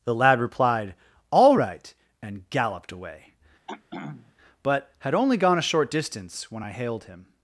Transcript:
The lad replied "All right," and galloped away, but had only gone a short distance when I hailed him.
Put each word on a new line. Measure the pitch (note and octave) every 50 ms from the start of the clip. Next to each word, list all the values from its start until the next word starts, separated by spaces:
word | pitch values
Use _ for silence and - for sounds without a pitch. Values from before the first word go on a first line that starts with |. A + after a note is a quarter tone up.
| _
The | B2 A#2
lad | A#2 B2+ C3+ C3 A#2
replied | A#2+ A#2 - - C3 A#2+ A#2 A2+ G#2+ G2 F2+ _ _ _ _ _ _ _
"All | D3 F#3 B3 C#4 C#4
right," | G3 B2+ G2 E2+ - _ - _ _ _ _ _ _
and | - G#2 G2+ G2 F#2
galloped | _ - C3+ A#2+ A2 F#2+ F2 - -
away, | F#2+ F2+ F#2 E2+ D#2 D#2 - - _ _ _ _ _ _ _ - - - _ _ - F3 E3 D3+ D3 B2 - _ _ _ _ _ _ _ _
but | C3+ C#3 C#3 - _ _ _
had | - C3+ C#3+
only | G3 C4 C#4 B3+
gone | G3 F#3 F3+ F3+
a | E3+ D3+ -
short | E3+ D#3+ C#3+ A#2+
distance | C#3+ D#3 D3+ - - G#2+ F#2 E2+ - - - -
when | A#2+ A2
I | G#2+ G#2
hailed | F#2+ A#2+ B2 A#2+ A#2 G#2+ -
him. | - F2+ F2 F#2 _ _ _